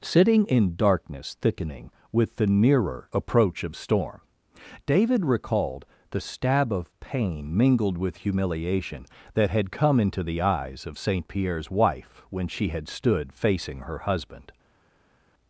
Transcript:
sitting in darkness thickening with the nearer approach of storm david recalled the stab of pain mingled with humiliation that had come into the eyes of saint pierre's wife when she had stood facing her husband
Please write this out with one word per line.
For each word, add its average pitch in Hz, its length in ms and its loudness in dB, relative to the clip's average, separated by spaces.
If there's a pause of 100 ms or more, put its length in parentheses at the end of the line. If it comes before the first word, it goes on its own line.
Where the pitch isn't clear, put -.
sitting 208 440 4
in 104 280 2
darkness 90 640 0
thickening 80 520 -4 (200)
with 113 260 0
the 107 100 2
nearer 101 640 2
approach 101 500 2
of 80 120 -8
storm - 460 -2 (680)
david 220 380 2
recalled 98 600 0 (240)
the 98 120 -4
stab 131 520 -2
of 90 160 -4 (100)
pain 82 560 -4
mingled 110 440 4
with 92 180 -4
humiliation 92 880 -2 (300)
that 104 160 2
had 104 200 -2
come 147 280 2
into 98 240 0
the 82 180 -4
eyes 71 460 -2
of 78 120 -12
saint 95 300 -4
pierre's 90 420 -4
wife 92 600 -2
when 92 180 -4
she 95 220 -4
had 80 180 -6
stood 85 460 -2
facing 85 460 -2
her 73 200 -8
husband 85 520 -6 (960)